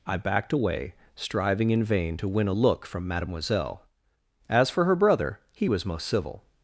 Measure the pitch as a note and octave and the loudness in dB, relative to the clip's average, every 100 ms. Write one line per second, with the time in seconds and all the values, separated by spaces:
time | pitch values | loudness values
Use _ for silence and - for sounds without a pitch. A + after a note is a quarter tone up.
0 | - F#2+ G2 G2+ - D3+ G#2 D2+ D#2 - | -4 -4 0 -2 0 0 0 -2 -6 -12
1 | - - - G#2+ G2 G2 A2+ A2+ A2 G2+ | -20 -14 -4 -2 0 2 4 2 2 0
2 | E2 E2 G2 G#2 G2+ G2 B2 F2+ - F2+ | 0 -2 -2 0 0 2 2 2 -4 -8
3 | F2 F2 E2+ E2+ - G#2 C2 - _ _ | -4 -4 -4 -8 -4 -2 -4 -10 _ _
4 | _ _ _ _ - A#2 C3 - F3 F3+ | _ _ _ _ 0 2 2 2 2 4
5 | G#3 E3+ D2 - _ - G3 F#2+ F#2 E2 | 4 4 0 -6 _ -4 0 0 -2 -6
6 | - G#2+ C#2 - _ _ | -2 -2 -2 -14 _ _